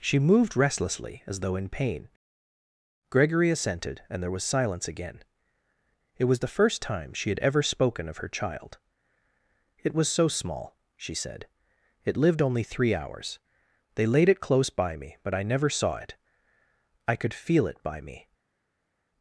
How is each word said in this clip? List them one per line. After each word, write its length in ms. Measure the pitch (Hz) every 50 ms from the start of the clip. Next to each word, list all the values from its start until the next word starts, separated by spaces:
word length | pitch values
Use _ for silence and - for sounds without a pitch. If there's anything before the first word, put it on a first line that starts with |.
| -
She 140 | - -
moved 400 | 139 139 160 202 233 240 - -
restlessly 640 | 120 139 139 - - 87 90 - - 60 58 - - _
as 140 | - 98 95
though 140 | 92 95 92
in 140 | 95 98 95
pain. 400 | - - 139 123 87 67 - - _ _ _ _ _ _ _ _ _ _ _ _ _ _ _ _ _ _ _ _
Gregory 400 | - 127 147 156 165 165 170 170
assented, 500 | 165 - - 104 90 85 - - 69 - - _
and 120 | - 90
there 100 | 90 90
was 120 | 92 92 -
silence 440 | - - 135 127 107 90 87 -
again. 360 | - 80 87 87 82 - - - _ _ _ _ _ _ _ _ _ _ _ _ _ _ _ _ _ _
It 80 | - 131
was 140 | 123 131 123
the 80 | -
first 340 | 117 - - 202 233 - -
time 320 | - - 113 87 76 65 -
she 160 | - - 110
had 80 | 98 -
ever 220 | - 135 135 151
spoken 480 | 143 - - - 131 123 - - 82 80
of 80 | 78
her 100 | - -
child. 520 | 90 - - - 90 78 - - - - _ _ _ _ _ _ _ _ _ _ _ _ _ _ _ _ _ _ _ _ _ _
"It 100 | 160 139
was 160 | 156 156 -
so 180 | - - 165
small," 480 | 156 - - - 87 78 64 - - _ _ _ _ _
she 160 | _ - - 80
said; 320 | - - - 55 - - _ _ _ _ _ _ _ _ _ _ _ _
"it 140 | 104 -
lived 240 | 120 143 175 170 156
only 220 | 151 131 123 117 107
three 320 | - - - 127 117 101
hours. 420 | 82 71 64 - - - - - - _ _ _ _ _ _ _ _ _ _ _
They 140 | - 110
laid 200 | 110 120 147 175
it 140 | 185 190 -
close 300 | - - 139 123 135 -
by 260 | _ - 92 87 80
me, 200 | 76 69 71 - _
but 140 | _ 101 95
I 80 | 95 98
never 260 | 107 123 135 151 143
saw 280 | - - 113 92 71
it; 180 | 53 - - - _ _ _ _ _ _ _ _ _ _ _ _ _ _ _ _ _ _
I 80 | - 117
could 180 | - - 113 -
feel 340 | - - - 170 160 113
it 140 | 78 - _ _
by 180 | 78 76 76
me." 260 | - 71 62 - - _ _ _ _ _ _ _ _ _ _ _ _ _ _ _ _ _ _ _